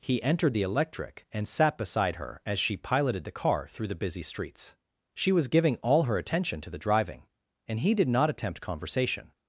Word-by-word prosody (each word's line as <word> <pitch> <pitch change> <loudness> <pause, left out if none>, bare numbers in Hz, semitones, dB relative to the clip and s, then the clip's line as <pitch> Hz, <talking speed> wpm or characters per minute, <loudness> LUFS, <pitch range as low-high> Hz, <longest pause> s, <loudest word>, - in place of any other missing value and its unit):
He 125 -2 0
entered 155 -1 +2
the 105 - +1
electric 145 - -3
and 105 -2 -4
sat 155 +7 +5
beside 110 -6 +1
her - - -10
as 100 -1 -2
she 100 0 +2
piloted 130 -1 0
the - - -8
car - - -1
through - - -7
the - - -5
busy - - -4
streets. - - -4 0.4
She 190 - +2
was 170 -8 +3
giving 160 -4 +4
all 150 +7 +4
her 115 -5 0
attention 165 - -2
to 90 - -10
the 90 - -9
driving, 105 -4 0 0.4
and 110 0 -3
he 205 - +3
did 195 - +3
not 125 +6 +4
attempt - - -5
conversation. 130 -1 -2
125 Hz, 200 wpm, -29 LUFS, 110-155 Hz, 0.4 s, sat